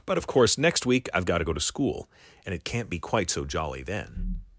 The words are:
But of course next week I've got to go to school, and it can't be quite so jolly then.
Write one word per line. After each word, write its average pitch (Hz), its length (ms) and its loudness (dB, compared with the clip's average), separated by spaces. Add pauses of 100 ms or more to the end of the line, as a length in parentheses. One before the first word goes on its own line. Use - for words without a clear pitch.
But 185 120 0
of 175 100 -4
course 120 300 6
next 165 280 2
week 127 280 2
I've 90 120 0
got 87 140 2
to 82 60 0
go 80 80 0
to 76 80 -2
school, - 480 -2 (360)
and 95 100 -6
it 85 100 -8
can't 117 260 -4
be 90 80 -4
quite 101 320 0
so 71 160 -2
jolly 73 360 -4
then. 92 600 -6 (160)